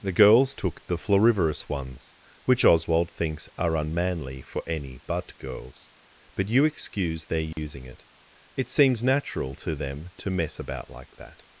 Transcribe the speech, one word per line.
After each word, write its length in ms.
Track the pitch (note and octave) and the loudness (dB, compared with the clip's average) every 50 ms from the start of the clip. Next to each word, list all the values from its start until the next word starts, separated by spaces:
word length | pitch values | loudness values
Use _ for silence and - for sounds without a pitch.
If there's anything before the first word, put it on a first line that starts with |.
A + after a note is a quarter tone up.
| - | -4
The 200 | F#2+ F2 G2 G#2 | -2 4 6 8
girls 320 | G#2 A2 B2 C3+ C3 - | 8 8 6 4 2 -2
took 280 | - - F#2 - - _ | -2 -2 -4 -4 -4 _
the 120 | - F2 | -4 -4
florivorous 720 | E2 - - G2+ G2 G#2+ A#2+ A2 G2+ F2 D#2+ D2+ - - - | -4 2 2 4 6 6 4 4 4 2 0 0 -2 -6 -4
ones, 460 | D2 C#2 C2 C2 B1+ A#1+ - - - _ _ - - - _ | -6 -4 -4 -8 -10 -12 -16 -18 -20 _ _ -20 -20 -6 _
which 200 | - B2+ - - | 0 2 6 6
Oswald 460 | G2+ E2+ E2 - - E2 E2 E2+ - | 6 6 6 4 2 2 2 2 0
thinks 360 | - - E2+ D#2 D#2 D#2 - - _ | -2 -2 -2 -2 -2 -6 -10 -12 _
are 200 | - F2 E2+ E2 | -2 -2 0 0
unmanly 680 | D#2 D#2 D#2 D#2+ E2+ F2+ F#2 F2+ E2+ C#2 C2 C2+ C2+ | 0 0 0 0 0 0 0 -2 -2 -6 -6 -8 -10
for 220 | - - - - - | -12 -6 -6 -6 -4
any 380 | - E2 D#2 C#2+ C2+ B1+ B1 _ | -2 -4 -4 -4 -8 -10 -12 _
but 320 | - E2+ F2+ - - - | -4 -4 -4 -4 -8 -14
girls, 540 | - C2+ C2+ B1+ A#1 A#1 C2 - - - - _ _ _ _ _ _ - - _ | -10 -8 -8 -6 -8 -8 -12 -16 -18 -20 -20 _ _ _ _ _ _ -20 -10 _
but 160 | - F#2+ G2+ | -4 -2 2
you 160 | A2+ C3 D3 | 4 4 4
excuse 600 | D#3 - - - - - G#2 F#2 E2 D#2+ D#2+ - | 2 0 -4 -12 -8 -4 -2 -2 -2 -2 -4 -4
their 200 | - E2+ D#2+ D#2+ | -2 -2 -2 -2
using 380 | D#2+ D2+ D#2 D2+ D2 - C2+ B1+ | -2 -4 -6 -6 -6 -8 -10 -12
it. 220 | B1+ B1 - - _ _ _ _ _ _ - - _ _ | -12 -14 -16 -20 _ _ _ _ _ _ -20 -20 _ _
It 120 | - B2+ | -6 -4
seems 360 | - - - C#3+ C3 B2+ G#2+ A#2 | -2 4 4 4 4 4 2 2
natural 500 | C3 C3 C#3+ - - - E2+ C#2 C2 C2+ | 2 2 0 -2 -4 -4 -4 -4 -4 -6
to 180 | - - - D#2 | -6 -4 -4 -4
them 340 | C#2+ D2 C#2 C#2 C#2+ E2 F2+ _ | -2 -2 -4 -4 -6 -8 -10 _
to 140 | - - G2 | -8 -4 -2
mess 260 | F#2+ F2+ E2 D2 - | 0 0 0 -2 -4
about 320 | - C#2+ C2+ C2+ B1+ - - | -6 -6 -6 -6 -8 -8 -10
like 280 | B1 B1 C2 _ - | -12 -14 -14 _ -16
that. 280 | - A1+ A1+ - - - _ _ - | -16 -16 -16 -16 -20 -20 _ _ -20